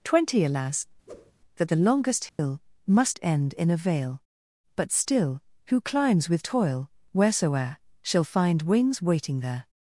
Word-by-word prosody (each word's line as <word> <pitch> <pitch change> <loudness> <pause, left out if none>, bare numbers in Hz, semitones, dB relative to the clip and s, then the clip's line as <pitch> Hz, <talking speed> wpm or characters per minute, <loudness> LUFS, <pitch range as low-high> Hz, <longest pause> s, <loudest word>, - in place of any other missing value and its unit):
Twenty 320 - +3
Alas, 140 -1 -2 0.7
that 170 -1 -1
the 165 - +1
longest 250 +7 +2
hill 145 -2 -5 0.3
Must 240 +7 +4
end 145 -4 0
in 170 +1 0
a 170 - +2
vale; 140 -7 -3 0.5
but - - -3
still, 160 - +2 0.3
Who 250 -1 +2
climbs 225 - +1
with 170 -2 0
toil, 140 - -1 0.2
wheresoe'er, 160 -10 +1 0.3
Shall 175 -3 +2
find 175 0 +1
wings 235 +9 +2
waiting 155 -6 -1
there. 125 0 -7
170 Hz, 140 wpm, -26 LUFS, 140-220 Hz, 0.7 s, Must